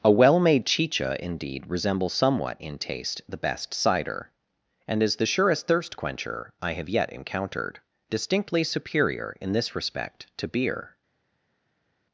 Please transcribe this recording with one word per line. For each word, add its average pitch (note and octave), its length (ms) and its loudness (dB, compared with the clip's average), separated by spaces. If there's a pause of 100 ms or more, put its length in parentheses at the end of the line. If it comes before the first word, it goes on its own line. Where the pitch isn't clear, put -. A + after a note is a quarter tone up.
A A2+ 60 8
well B2+ 300 8
made D#3+ 260 4
chicha, C#2+ 580 -2
indeed, D2 440 -6
resembles F#2 460 0
somewhat G#2+ 460 0
in D2 200 -10
taste - 500 -8
the - 80 -8
best - 360 -4
cider, D2+ 580 0 (560)
and A2 160 2
is G#2 140 2
the A2 100 2
surest F#3+ 400 2
thirst E3+ 300 0
quencher A#1 680 -8
I F2 100 -2
have E2 160 -6
yet G2 240 0
encountered, C2 680 -6 (280)
distinctly E3+ 560 0
superior C#2+ 760 -2
in F#2 100 -2
this A#2 240 0
respect - 500 -6 (120)
to F#2 100 -6
beer. - 480 -4 (1160)